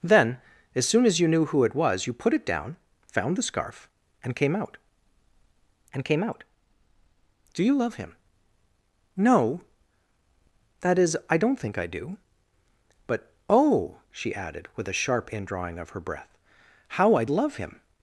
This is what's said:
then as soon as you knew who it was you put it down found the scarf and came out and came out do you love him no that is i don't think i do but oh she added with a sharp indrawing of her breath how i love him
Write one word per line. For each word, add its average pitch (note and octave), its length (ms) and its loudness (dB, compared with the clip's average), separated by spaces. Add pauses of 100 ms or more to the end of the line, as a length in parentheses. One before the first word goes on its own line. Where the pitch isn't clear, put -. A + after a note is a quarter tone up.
then E3 360 4 (360)
as B2+ 120 0
soon A#3+ 180 4
as F3 140 4
you E3+ 80 4
knew D#3+ 180 4
who C#3 180 2
it A2 120 0
was A#2+ 320 0
you B2+ 60 -6
put - 200 0
it - 120 -2
down F2+ 320 -4 (280)
found A#2+ 300 -2
the - 80 -4
scarf - 460 -8 (340)
and B2 120 -6
came D3 200 0
out - 220 -8 (1160)
and C3 120 -6
came D#3+ 180 0
out - 200 -8 (1080)
do E3+ 100 -2
you C4 120 4
love A#3+ 200 -2
him - 200 -12 (1000)
no F3+ 480 2 (1160)
that F3+ 160 2
is E3+ 200 2 (120)
i E3 80 2
don't G#3+ 220 0
think G#2+ 180 -6
i F2 100 -6
do G2 300 -10 (920)
but - 240 -6 (180)
oh G#3+ 520 2 (100)
she - 240 -8
added E2+ 400 -10
with G#2+ 120 -8
a F#2+ 60 -8
sharp - 400 -4
indrawing F#2 460 -8
of E2+ 120 -14
her - 80 -10
breath - 380 -12 (520)
how G#3 260 4
i A2+ 140 2
love B3 280 -2
him - 240 -10 (240)